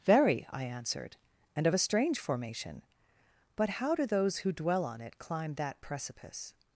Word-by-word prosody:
"Very," 240 Hz, +8 st, +7 dB
I 130 Hz, -, -5 dB
answered, 120 Hz, -2 st, -5 dB, 0.4 s
"and 150 Hz, +3 st, +3 dB
of 165 Hz, -, +5 dB
a 190 Hz, -, +4 dB
strange 245 Hz, -, +4 dB
formation. 120 Hz, -5 st, -5 dB, 0.7 s
But 215 Hz, 0 st, +2 dB
how 265 Hz, +11 st, +1 dB
do 300 Hz, -3 st, +1 dB
those 195 Hz, -5 st, +2 dB
who 190 Hz, -, 0 dB
dwell 175 Hz, +1 st, +1 dB
on 115 Hz, -4 st, -8 dB
it 115 Hz, -, -13 dB
climb 160 Hz, -2 st, -5 dB
that 145 Hz, -2 st, -5 dB
precipice?" 145 Hz, -2 st, -8 dB
170 Hz, 170 wpm, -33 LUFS, 140-210 Hz, 0.7 s, Very